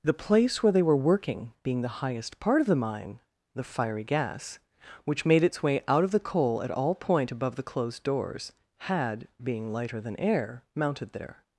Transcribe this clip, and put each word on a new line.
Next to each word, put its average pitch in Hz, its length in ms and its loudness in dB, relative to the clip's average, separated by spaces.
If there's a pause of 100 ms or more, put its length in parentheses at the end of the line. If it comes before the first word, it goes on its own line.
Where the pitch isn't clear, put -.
The 147 120 2
place 233 480 2
where 214 80 6
they 185 100 6
were 160 140 6
working 135 680 0
being 127 200 0
the 120 200 -4
highest 123 380 -6
part 262 200 2
of 294 80 2
the 190 80 6
mine, 107 440 -4 (340)
the 131 100 -6
fiery 110 420 -2
gas, - 540 -4 (460)
which 147 220 -2
made 160 180 6
its - 180 0
way 143 260 0
out 147 160 4
of 190 80 -2
the 208 80 2
coal 123 420 0
at 120 100 -4
all 139 220 0
point 151 380 0
above 123 240 -4
the 135 60 -6
closed 120 400 -6
doors, - 520 -4 (240)
had, 120 500 -4 (140)
being 110 320 -4
lighter 117 260 -4
than 107 180 -8
air, 123 460 -2 (100)
mounted 143 380 -4
there. - 320 -12 (140)